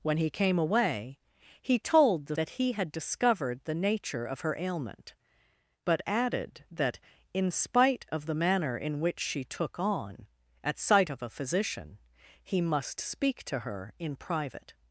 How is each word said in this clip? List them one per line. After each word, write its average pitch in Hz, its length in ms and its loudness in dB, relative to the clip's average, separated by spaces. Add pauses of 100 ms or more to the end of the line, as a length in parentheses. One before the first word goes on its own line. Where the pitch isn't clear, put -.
When 156 160 2
he 160 120 2
came 185 280 2
away, 156 600 0 (420)
he 254 160 2
told 220 480 6
the 147 100 -2
that 160 160 -2
he 254 220 0
had 190 200 -2
discovered 160 720 0
the 156 120 -4
nature 180 500 -2
of 120 160 -6
her 156 160 -2
ailment, 175 580 -6 (720)
but 170 220 2
added 202 640 -2
that, 151 280 -2 (340)
in 190 180 2
spite - 600 0
of 151 140 -4
the 160 80 0
manner 165 420 2
in 147 240 -4
which 170 180 0
she - 260 -4
took - 340 -4
on 165 480 -4 (360)
at - 160 -4
sight 196 320 6
of 135 120 -6
a 120 60 -6
physician, 127 720 -2 (440)
he 185 180 0
must 160 400 -2
speak - 440 -2
to 127 160 -4
her 104 380 -6
in 151 180 -4
private. - 580 -6 (160)